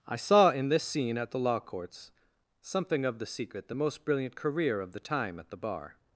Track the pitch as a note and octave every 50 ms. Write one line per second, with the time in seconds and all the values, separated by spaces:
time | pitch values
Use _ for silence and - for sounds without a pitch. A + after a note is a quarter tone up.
0 | _ - A#2+ A#2 - - G3+ G#3 G3 F3 C3 C3+ C3+ C#3 D3+ D#3+ - - - D#3
1 | C3 A#2 A#2 A#2+ A#2+ A2+ - C3 B2 B2 A#2+ G#2+ - - - F2+ F2 - - -
2 | - - _ _ _ _ _ _ _ _ _ _ _ - - F#3+ F3 - E3 C#3
3 | C3+ C3 A#2 A2 A2+ - - - A#2+ - - G2+ - - A#2 C3+ D3+ D3+ - -
4 | _ D3+ D3 C3+ C3 B2+ - - - D3+ C#3+ E3 E3+ C#3 A2 G2+ F#2+ F#2 F2+ G#2
5 | _ - D3 C#3 A#2 G2 F2 E2 D#2 _ - F#2 A2+ A2 F#2+ D#2+ D2 D2+ - _
6 | _ _ _